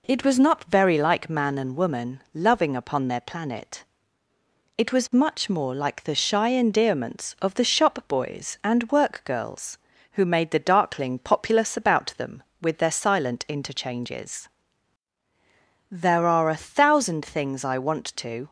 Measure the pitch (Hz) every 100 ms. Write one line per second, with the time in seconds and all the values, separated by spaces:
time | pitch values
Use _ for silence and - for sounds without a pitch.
0 | - 262 277 254 285 311 - 196 190 156
1 | 151 175 - 156 143 139 131 131 180 127
2 | 120 131 _ 151 190 240 160 127 - 143
3 | 131 123 - 170 156 113 - - _ _
4 | _ _ _ _ _ _ _ - 226 254
5 | 233 247 302 - - 180 131 135 143 -
6 | - 143 - 208 226 254 233 208 226 156
7 | 117 - - - 190 - 247 - 311 -
8 | _ 135 127 90 - - 208 240 226 285
9 | 285 - - 123 110 - - - _ _
10 | _ - 180 170 160 156 165 190 - -
11 | 131 127 - - - 226 220 - 220 170
12 | - - - - _ _ 165 156 165 -
13 | 214 202 127 120 - 147 135 135 131 123
14 | 120 127 - - - _ _ _ _ _
15 | _ _ _ _ _ _ _ _ _ 180
16 | 175 170 170 165 160 156 - - 294 302
17 | 220 160 - 156 139 135 135 131 135 151
18 | - - 120 117 143